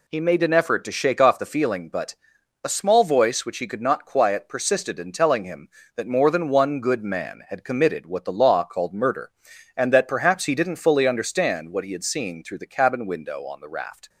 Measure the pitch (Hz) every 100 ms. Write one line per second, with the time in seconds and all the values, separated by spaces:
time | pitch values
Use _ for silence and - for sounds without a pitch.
0 | _ 156 165 175 165 165 165 110 - -
1 | 135 127 131 - 98 147 139 95 80 90
2 | 80 - _ _ _ _ - - 196 226
3 | 190 135 113 - 120 - 117 113 123 -
4 | - - 107 101 - 131 - 190 - 90
5 | 87 87 160 123 92 76 69 _ _ -
6 | 107 127 147 170 156 135 139 143 120 123
7 | 107 92 65 57 - - - 127 156 78
8 | 78 90 - 92 131 92 87 - 87 98
9 | 131 - - _ _ - _ - 127 131
10 | 131 127 160 185 - 139 170 156 165 143
11 | 131 120 - - 156 85 80 95 95 90
12 | - 156 104 82 - 92 - - 131 127
13 | 101 85 78 71 69 69 76 78 62 -
14 | - _